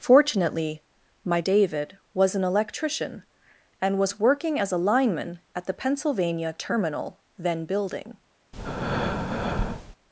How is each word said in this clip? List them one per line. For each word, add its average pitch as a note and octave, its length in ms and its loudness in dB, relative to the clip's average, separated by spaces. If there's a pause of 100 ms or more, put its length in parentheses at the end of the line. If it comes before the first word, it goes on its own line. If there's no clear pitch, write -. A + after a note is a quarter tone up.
Fortunately E3+ 800 4 (420)
my F3 180 2
David F3+ 580 0 (140)
was F#3+ 220 2
an F#3+ 80 0
electrician G#3 800 -2 (580)
and F#3+ 160 0
was G3 220 0
working C#4 400 2
as G3 160 -2
a F3 60 0
lineman F#3 640 0 (140)
at F3+ 120 -8
the F#3 80 -4
Pennsylvania F3 840 -2
Terminal, D#3+ 640 -4 (180)
then E3 300 -2
building. G3 500 -4 (2000)